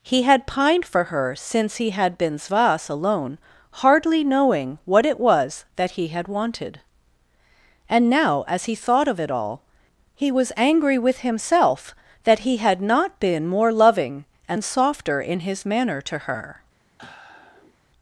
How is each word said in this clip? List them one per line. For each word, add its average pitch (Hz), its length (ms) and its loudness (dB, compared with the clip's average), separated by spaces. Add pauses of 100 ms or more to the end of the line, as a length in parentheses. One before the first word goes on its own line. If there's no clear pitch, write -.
He 254 220 0
had 262 240 4
pined 311 380 0
for 175 200 0
her 139 300 -2
since 220 400 -4
he 226 160 -4
had 185 260 -2
been 156 200 -2
zvas 196 520 0
alone, 151 480 -4 (320)
hardly 311 540 2
knowing 240 600 0
what 202 200 4
it 302 140 0
was 170 460 0 (100)
that 180 160 -2
he 170 160 -6
had 170 200 -6
wanted. 214 540 -8 (1040)
And 233 220 2
now 240 380 2
as 180 180 -4
he 226 100 -4
thought 254 320 0
of 208 120 -2
it 151 120 -4
all, 117 300 -4 (540)
he 277 160 -2
was 254 260 0
angry 277 400 2
with 254 220 0
himself 240 760 0 (280)
that 220 160 4
he 247 180 -2
had 202 240 0
not 247 380 0
been 165 280 -2
more 214 240 2
loving 190 540 4 (220)
and 208 160 -4
softer 254 580 -2
in 175 200 -4
his 190 240 -8
manner 208 360 -2
to - 180 -10
her. 131 440 -10 (1400)